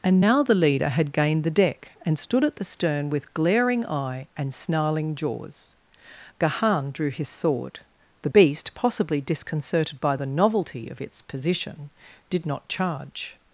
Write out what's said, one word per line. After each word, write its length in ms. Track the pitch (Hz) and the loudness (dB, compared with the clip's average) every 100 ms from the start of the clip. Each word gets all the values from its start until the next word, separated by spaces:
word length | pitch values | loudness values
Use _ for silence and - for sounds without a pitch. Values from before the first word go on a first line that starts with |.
And 180 | 185 185 | 4 4
now 240 | 202 269 | 6 4
the 120 | 277 | 4
leader 340 | 196 156 135 151 | 4 4 2 0
had 240 | 127 151 | 0 0
gained 300 | 151 151 156 | 2 2 2
the 80 | 160 | 2
deck 400 | 160 180 - - - | 2 2 0 -18 -8
and 120 | - 156 | -2 -2
stood 280 | - 254 | 2 2
at 120 | 294 - | 2 -2
the 80 | |
stern 440 | 196 - 170 147 143 | -8 -2 -2 0 -2
with 240 | 143 - | -4 -4
glaring 520 | - 160 220 247 240 | 0 2 2 2 0
eye 420 | - 147 135 127 139 - | -2 -4 -4 -8 -10 -6
and 180 | 135 | -6
snarling 600 | - - 160 151 156 156 | -4 -2 0 2 0 -2
jaws. 600 | 147 151 117 - - - _ _ _ - - - _ | -2 -4 -4 -10 -14 -18 _ _ _ -20 -20 -20 _
Gahan 540 | 160 - 220 175 139 | -2 2 0 0 -2
drew 180 | 135 151 | -4 -4
his 160 | 131 147 | -4 -6
sword. 540 | - 165 127 123 - _ _ _ _ | -2 0 0 -4 -14 _ _ _ _
The 80 | 143 | 4
beast, 480 | 208 160 147 - | 6 6 4 -8
possibly 460 | - 247 - 175 147 | -2 -2 0 -2 -2
disconcerted 800 | 135 160 - 156 - 170 156 139 | -2 -4 -2 -4 0 0 -2 -2
by 160 | 151 | -2
the 100 | 139 | -2
novelty 640 | 135 139 214 214 160 127 117 | -2 2 2 2 -4 -8 -10
of 120 | 120 | -10
its 200 | - - | -10 -10
position, 680 | - 135 143 180 - - 143 _ - - _ | -8 -4 -2 -2 -4 -10 -16 _ -20 -20 _
did 160 | 180 | -4
not 220 | 160 139 - | -2 -6 -6
charge. 720 | - 185 135 135 - - - _ | -4 -2 -4 -10 -12 -12 -16 _